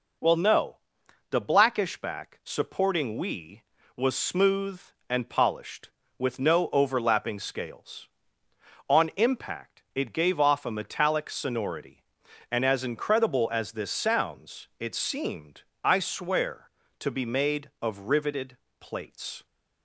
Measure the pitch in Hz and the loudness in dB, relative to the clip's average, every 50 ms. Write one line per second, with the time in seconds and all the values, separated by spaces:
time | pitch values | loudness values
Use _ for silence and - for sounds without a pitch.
0 | _ _ _ _ - 165 170 165 180 208 214 127 80 65 - _ _ _ _ _ | _ _ _ _ 4 4 4 6 6 4 4 4 2 0 -8 _ _ _ _ _
1 | _ - _ _ _ _ - 123 104 127 160 196 214 240 - - 190 170 - - | _ -20 _ _ _ _ -2 -2 0 4 6 6 6 6 4 -2 -4 -4 -6 -8
2 | - 90 80 76 78 _ - _ _ - - - 139 - - - 185 196 185 165 | -6 -6 -6 -6 -10 _ -20 _ _ -6 -2 -2 -2 -2 0 2 2 2 2 0
3 | 143 117 107 120 175 202 147 90 80 80 98 110 _ _ _ _ _ _ _ - | -2 -2 -4 -4 -4 -6 -6 -8 -10 -16 -20 -20 _ _ _ _ _ _ _ 0
4 | 123 135 127 - - - - 180 196 196 196 196 196 196 190 180 - - _ _ | 0 0 0 0 -6 -2 2 4 4 4 4 2 -4 -6 -8 -12 -18 -20 _ _
5 | _ _ 123 127 120 _ - - 127 107 82 69 - - - - - _ _ _ | _ _ -2 -2 -2 _ 2 4 4 4 2 -2 -12 -14 -16 -16 -18 _ _ _
6 | _ _ _ _ 127 127 - - 131 151 165 175 180 - - 139 143 127 131 123 | _ _ _ _ -2 -2 -2 2 2 4 4 4 2 2 2 2 2 2 0 0
7 | 117 117 110 104 - 120 104 98 - - - 107 87 80 69 - _ - - - | 2 4 2 2 0 -4 -6 -6 -8 -8 -6 -6 -8 -8 -10 -16 _ -18 -18 -18
8 | - _ _ _ _ _ _ _ _ _ _ _ _ - - - _ - 139 156 | -20 _ _ _ _ _ _ _ _ _ _ _ _ -20 -20 -20 _ 4 4 4
9 | 160 160 - - 220 254 262 - - - 85 69 67 _ _ _ _ _ _ 135 | 4 4 2 0 2 2 0 -2 -6 -10 -10 -10 -10 _ _ _ _ _ _ -6
10 | 135 117 - 156 170 180 180 147 147 143 143 139 - 127 110 107 107 _ - - | -6 -4 -2 0 0 0 2 4 4 4 4 2 -2 -6 -6 -6 -8 _ -2 0
11 | 151 151 156 151 151 - - - - 135 120 117 104 95 85 78 71 69 71 _ | 2 2 2 0 -4 -6 -10 -6 -4 -4 -2 -2 -4 -4 -6 -8 -10 -14 -20 _
12 | _ _ _ _ _ - - - - _ 123 123 127 135 135 123 127 123 117 - | _ _ _ _ _ -20 -20 -20 -8 _ -2 0 2 2 2 2 0 -6 -6 -6
13 | - - 214 233 220 190 143 127 117 - 113 113 110 - - 110 101 - - - | 0 0 2 2 2 2 2 0 0 0 0 -2 -4 -4 -6 -6 -6 -4 -6 -4
14 | - 214 233 208 113 85 76 65 76 - - - - _ _ _ 117 117 - - | -2 0 0 0 -2 -4 -6 -14 -18 -18 -18 -18 -20 _ _ _ -8 -8 -6 -6
15 | - - - 269 302 147 101 82 76 73 _ - _ _ _ _ - 135 175 196 | -6 -6 -6 -6 -6 -6 -6 -8 -12 -18 _ -20 _ _ _ _ 0 0 2 2
16 | 180 - - - 180 170 190 170 110 82 65 - - _ _ _ _ _ _ _ | 0 -4 -8 -8 -4 -2 0 0 0 -2 -4 -10 -18 _ _ _ _ _ _ _
17 | - 139 117 131 123 113 120 135 143 147 147 147 139 131 _ _ - 113 104 98 | -6 -4 -4 -2 -4 -2 -2 0 0 0 -2 -4 -8 -12 _ _ -4 -4 -4 -4
18 | 98 107 139 151 143 147 147 135 135 127 - _ _ _ _ _ - - 113 98 | -2 0 0 2 0 -2 -6 -6 -8 -8 -14 _ _ _ _ _ -12 -8 -8 -8
19 | 80 - _ - - - - - _ _ _ _ _ _ _ _ | -8 -10 _ -14 -12 -12 -12 -14 _ _ _ _ _ _ _ _